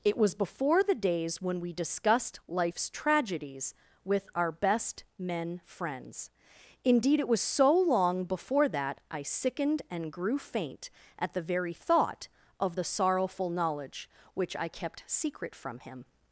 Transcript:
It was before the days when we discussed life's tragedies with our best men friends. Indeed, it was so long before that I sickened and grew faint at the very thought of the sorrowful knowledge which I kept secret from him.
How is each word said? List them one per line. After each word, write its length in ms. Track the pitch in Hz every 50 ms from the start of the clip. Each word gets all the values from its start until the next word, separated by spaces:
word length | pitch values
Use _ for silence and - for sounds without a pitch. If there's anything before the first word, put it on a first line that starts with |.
| _
It 140 | 208 220
was 160 | 240 220 196 -
before 480 | - 202 - - - 269 285 320 370
the 140 | 392 392 381
days 460 | 233 185 180 170 170 165 165 165 -
when 180 | 185 180 180 180
we 140 | 170 175 165
discussed 680 | 180 165 - - - - 214 220 247 - - - - _
life's 420 | - 165 185 175 175 170 - - -
tragedies 840 | - - - 302 302 302 262 202 180 143 143 139 135 135 131 - - _ _ _ _ _ _
with 240 | 190 196 196 - - _
our 180 | 175 175 165
best 520 | 160 - - 190 208 233 - - - - - _ _ -
men 420 | 185 180 175 170 165 170 175 175 _
friends. 680 | - - - 180 156 139 127 127 123 - - - - _ _ _ _ - - - - - _ _
Indeed, 360 | 254 247 240 220 269 294 285
it 80 | 285
was 140 | 214 240 202
so 300 | - - - - 269 269
long 520 | 320 370 370 349 262 202 180 180 180 185 185
before 440 | 170 190 180 - - 262 285 294 247
that 300 | 165 143 139 139 - - _ _
I 100 | - 147
sickened 600 | 143 - - - - 254 247 - 277 285 311 294 - _
and 200 | 180 170 165 156
grew 280 | 151 175 175 202 262 285
faint 500 | - - - 220 170 135 - - - - _ - - - _ -
at 160 | - 170 -
the 60 | 185
very 320 | 165 160 175 180 180 170
thought 560 | 175 - - - 330 320 190 98 - _ - - _ _ _ _ _ _
of 200 | 196 185 170
the 80 | 185 170
sorrowful 680 | - - - 190 185 185 185 190 185 - - 185 175
knowledge 580 | 170 180 170 160 151 147 139 - - - - _ _ - - - _
which 200 | - 175 - -
I 120 | - 170
kept 360 | 165 - - 185 165 - - -
secret 480 | - - - - 302 - - - - -
from 240 | - - 135 117 123
him. 260 | - 123 127 123 123 _ _ _ _ _